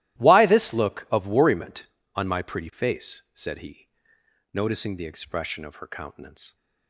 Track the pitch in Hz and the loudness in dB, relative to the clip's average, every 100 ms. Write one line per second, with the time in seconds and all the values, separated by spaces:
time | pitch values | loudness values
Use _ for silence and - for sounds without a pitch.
0 | _ - 131 190 208 226 - 113 104 - | _ 2 8 8 8 4 2 0 0 -2
1 | - 110 98 110 156 90 - - - _ | -4 -4 0 2 4 2 -6 -16 -20 _
2 | _ - 95 90 - 92 82 - 123 - | _ -6 -4 -4 -4 -10 -10 -4 -4 -4
3 | - - _ - - 73 73 - _ _ | -8 -12 _ -10 -10 -10 -14 -18 _ _
4 | _ _ _ _ _ 98 107 110 107 90 | _ _ _ _ _ -4 -4 -2 -4 -6
5 | 80 - - 87 78 - 76 - - - | -10 -10 -8 -6 -6 -10 -12 -16 -16 -12
6 | 73 - 71 73 - _ _ _ | -14 -14 -20 -18 -20 _ _ _